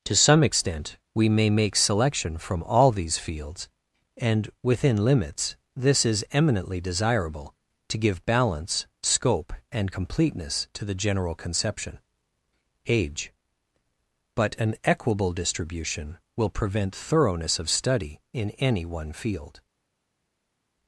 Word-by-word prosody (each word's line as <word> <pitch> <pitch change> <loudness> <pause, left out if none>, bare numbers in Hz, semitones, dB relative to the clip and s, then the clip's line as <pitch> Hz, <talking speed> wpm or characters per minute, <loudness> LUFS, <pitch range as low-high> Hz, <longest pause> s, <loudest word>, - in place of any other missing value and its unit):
To 105 - -1
some 150 +9 +9
extent 80 - 0 0.2
we 110 0 +3
may 110 0 +4
make 105 -2 +2
selection 105 - +3
from 85 0 -5
all 135 +9 +6
these 85 -7 -2
fields, 85 +4 -9 0.5
and 110 -3 0
within 125 -3 +2
limits 125 - +1 0.2
this 135 0 +4
is 110 -2 +1
eminently 105 - +1
desirable 90 - -2 0.4
to - - -2
give 105 -5 -1
balance, 115 -8 0 0.2
scope - - +2 0.2
and 95 -2 -3
completeness 95 - -2
to - - -8
the 100 -1 -5
general 95 -4 -2
conception; 85 0 -4 0.9
age 90 -11 -1 1.0
but - - 0
an 110 -1 -1
equable 110 - +1
distribution 85 -2 -4 0.2
will 110 -3 0
prevent 100 -3 -3
thoroughness 90 - +1
of 80 -3 -6
study 100 - 0
in 105 -1 -4
any 120 -11 -1
one 80 -2 -9
field. - - -8
100 Hz, 120 wpm, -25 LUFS, 85-115 Hz, 1.0 s, some